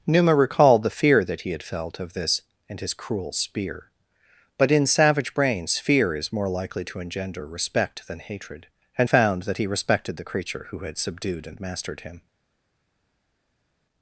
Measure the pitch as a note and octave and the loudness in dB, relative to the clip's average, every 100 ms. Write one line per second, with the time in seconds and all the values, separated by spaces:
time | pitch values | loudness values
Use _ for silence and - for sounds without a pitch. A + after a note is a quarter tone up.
0 | - E3 E3+ D3 C3+ - C#3+ A2+ A2 - | 4 4 6 6 4 8 8 8 4 2
1 | D3 C3 F2+ E2+ F#2+ D#2+ - F2 E2 - | 6 6 4 -4 -4 -6 -6 -6 -6 -8
2 | F2+ F#2+ D#2+ - _ _ _ G2 F#2 - | -8 -4 -2 -4 _ _ _ -10 -8 -8
3 | - G#2+ D#2+ - - G#2+ F#2+ - _ _ | -6 -6 -4 -6 -6 -6 -6 -8 _ _
4 | _ _ _ _ _ - C3 D3+ C#3 - | _ _ _ _ _ 0 4 4 4 4
5 | D3+ D3 B2 - C#3 G2+ E2 - - C#3 | 4 4 -2 0 0 0 -4 -4 2 2
6 | G2 D2+ D2+ G#2+ G2 F2+ F#2 G2 F2 G2 | 2 -2 -4 -4 -2 -2 -4 -8 -8 -10
7 | F2 F#2+ F#2+ E2 D2 E2+ - B2 F#2+ - | -8 -6 -8 -8 -10 -8 -2 -2 -2 -6
8 | - E2 - G2+ - D#2 - _ _ - | -14 -14 -10 -12 -12 -16 -18 _ _ -2
9 | B2 C3+ A2 F#2 F#2+ F#2+ G2+ G2 - G#2+ | 4 4 4 0 -4 -4 -2 -4 0 0
10 | - D#2+ - G2 F2 - - D#2+ E2+ D#2 | 0 -10 -6 -6 -6 -12 -12 -10 -10 -8
11 | - F2 G2+ E2+ D#2 - F#2 F#2 - D2+ | -8 -6 -6 -6 -8 -12 -10 -8 -8 -10
12 | - E2+ _ _ _ _ _ _ _ _ | -14 -18 _ _ _ _ _ _ _ _
13 | _ _ _ _ _ _ _ _ _ _ | _ _ _ _ _ _ _ _ _ _